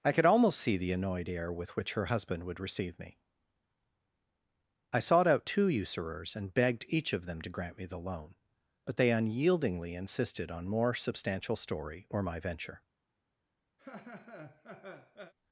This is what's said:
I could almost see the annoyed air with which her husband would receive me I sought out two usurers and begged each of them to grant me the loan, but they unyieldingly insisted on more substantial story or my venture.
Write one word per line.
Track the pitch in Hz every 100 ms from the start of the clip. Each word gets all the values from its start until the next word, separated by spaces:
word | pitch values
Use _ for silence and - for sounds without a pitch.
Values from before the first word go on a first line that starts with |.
I | 143
could | 143
almost | 160 226 226 -
see | - 95
the | 90
annoyed | 90 98 90 87
air | 87 85
with | 85 85
which | - 98
her | -
husband | 98 117 - 87
would | 90 87
receive | 95 - 90 -
me | 87 _ _ _ _ _ _ _ _ _ _ _ _ _ _ _ _ _ _
I | 123
sought | - 170 175
out | 143
two | - - 196
usurers | 123 87 - 82 80 95
and | 110 98
begged | 123 123 117 -
each | 160 -
of | 95 87
them | 82
to | 87
grant | 90 87 -
me |
the | 92 90
loan, | 90 87 78 - _ _ _ _ -
but | 123
they | 123
unyieldingly | 113 113 117 165 180 131 87 85
insisted | 90 95 - - - 82
on | 85 90
more | 110 120
substantial | 120 - - - 95 -
story | 113 - 87 76 85 -
or | 104
my | 92 82
venture. | 87 82 - 85 _ _ _ _ _ _ _ _ _ _ 262 226 240 214 233 208 151 _ - 190 190 156 123 - 185 _ _